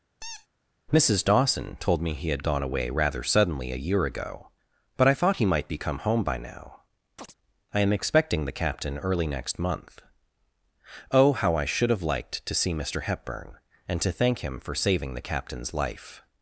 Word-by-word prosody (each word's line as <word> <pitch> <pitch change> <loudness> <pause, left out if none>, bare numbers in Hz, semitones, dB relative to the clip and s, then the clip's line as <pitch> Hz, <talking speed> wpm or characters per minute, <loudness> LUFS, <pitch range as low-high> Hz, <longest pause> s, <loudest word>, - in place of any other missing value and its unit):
'Missus 115 - +6
Dawson 125 +7 +3
told 85 -2 +1
me 80 -2 -2
he 80 +2 -5
had 70 -2 -1
gone 70 -3 -1
away 65 -2 -2
rather 65 - 0
suddenly 75 -12 +2
a 65 +2 -6
year 95 +1 +1
ago, - - -8 0.5
but 130 - +6
I 135 - +7
thought 185 +7 +2
he 110 - +1
might 75 -5 +1
be 75 - -5
come 75 -1 -4
home 110 +2 +1
by - - -2
now. - - -15 0.9
I 105 - +2
am 100 0 +3
expecting 105 - +2
the 70 - -5
captain 70 -1 -4
early 95 -4 -1
next 70 -4 -4
month. - - -5 1.1
Oh! 135 +2 +7
how 95 -8 +1
I 75 -2 0
should 120 +11 +1
have 105 -6 +1
liked 70 -5 -3
to - - -3
see 90 - +2
Mister 75 -3 -4
Hepburn, - - -7 0.3
and 85 -2 -3
to 95 - +2
thank 125 +6 +1
him 65 -4 -7
for - - -8
saving 90 -9 +1
the 60 - -8
captain's - - -6
life!' - - -6
85 Hz, 185 wpm, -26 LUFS, 70-105 Hz, 1.1 s, I